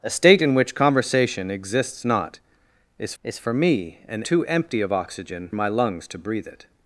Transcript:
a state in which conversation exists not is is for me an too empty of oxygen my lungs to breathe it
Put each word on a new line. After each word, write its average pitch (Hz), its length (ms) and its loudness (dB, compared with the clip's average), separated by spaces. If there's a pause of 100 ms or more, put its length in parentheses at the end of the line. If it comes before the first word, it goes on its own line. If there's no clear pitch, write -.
a 110 60 -6
state 185 320 8
in 143 140 2
which 131 180 2
conversation 127 760 2
exists 101 520 -4
not 110 360 -2 (580)
is 110 260 -10
is 117 140 -8
for - 160 -6
me 123 560 0
an 110 160 -8
too 165 240 0
empty 165 340 -2
of 98 140 0
oxygen 90 600 -8
my 104 160 -2
lungs 104 400 -2
to 92 100 -12
breathe 101 280 -6
it - 200 -20 (180)